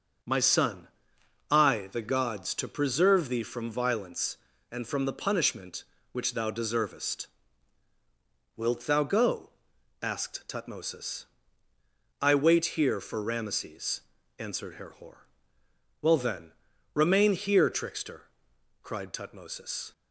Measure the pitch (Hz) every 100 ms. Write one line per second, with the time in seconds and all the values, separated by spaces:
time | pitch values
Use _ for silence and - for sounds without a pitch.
0 | _ _ - 131 - - 131 92 85 _
1 | _ _ _ _ _ 151 147 113 98 120
2 | 110 131 123 107 - - 120 - 143 120
3 | 190 190 139 123 110 123 117 110 123 113
4 | 92 85 - - _ _ _ 120 117 139
5 | 135 131 196 202 135 107 92 - - _
6 | _ 123 - 117 110 107 110 117 107 78
7 | - - - _ _ _ _ _ _ _
8 | _ _ _ _ _ - 117 120 - 147
9 | 139 202 240 107 - _ _ _ _ _
10 | 113 101 - - - 120 117 101 87 78
11 | - - - _ _ _ _ _ _ _
12 | _ _ 143 143 156 170 - - 143 107
13 | - 113 107 117 107 - 82 78 - -
14 | _ _ _ - 107 101 98 80 90 -
15 | 82 - _ _ _ _ _ _ _ _
16 | 156 156 120 90 82 _ _ _ _ 151
17 | 160 196 208 190 - 202 139 - 110 -
18 | - 82 - _ _ _ _ _ - 107
19 | 98 - 104 98 90 - - - - _
20 | _